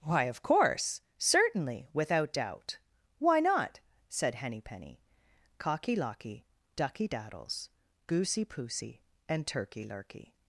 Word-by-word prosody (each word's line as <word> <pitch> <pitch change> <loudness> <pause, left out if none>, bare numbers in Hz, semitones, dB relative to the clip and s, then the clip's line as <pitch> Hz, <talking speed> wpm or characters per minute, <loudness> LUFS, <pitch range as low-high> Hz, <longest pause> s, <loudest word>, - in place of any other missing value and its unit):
"Why 160 0 +3
of 125 -1 -5
course, 310 +7 +4 0.2
certainly, 145 - +4
without 155 0 +1
doubt, 440 - -4 0.4
why 325 0 +6
not?" 380 +4 +2 0.3
said - - -1
Henny 120 -5 -7
Penny, - - -15 0.6
Cocky 155 +10 -1
locky, 115 - -5 0.3
Ducky 210 +11 -2
daddles, 110 - -7 0.4
Goosey 185 +6 +1
poosey, 130 - -7 0.3
and 155 -1 -1
Turkey 110 0 -5
lurkey. 100 -2 -13
155 Hz, 115 wpm, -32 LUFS, -, 0.6 s, why